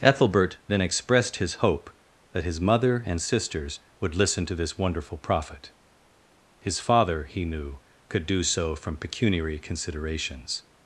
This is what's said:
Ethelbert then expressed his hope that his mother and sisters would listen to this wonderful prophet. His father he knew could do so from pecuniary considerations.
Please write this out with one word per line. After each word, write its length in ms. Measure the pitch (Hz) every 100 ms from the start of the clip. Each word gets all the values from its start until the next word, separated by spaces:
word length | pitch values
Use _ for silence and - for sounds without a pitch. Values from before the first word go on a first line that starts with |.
Ethelbert 560 | 135 131 120 98 92 - -
then 140 | 101
expressed 560 | 92 - - 123 117 -
his 180 | 87
hope 360 | - 107 76 - - _ _ _
that 120 | 92
his 160 | 82 80
mother 440 | 92 117 123 123
and 160 | 117 85
sisters 580 | - 117 - 82 71 - _ _
would 160 | 92
listen 300 | 82 98 - 87
to 80 |
this 220 | 87 82 -
wonderful 400 | 95 85 78 87
prophet. 540 | - 90 - 73 - _ _ _ _ _ _ _ _ _
His 200 | 101 -
father 460 | - 117 90 78
he 200 | 73 98
knew 340 | 85 80 71 69 _ _ _
could 160 | 104
do 180 | 80 95
so 320 | 85 - 82
from 220 | 76 - 78
pecuniary 600 | - - 110 90 78 78
considerations. 1040 | - 85 - 76 78 80 - 65 - - _ _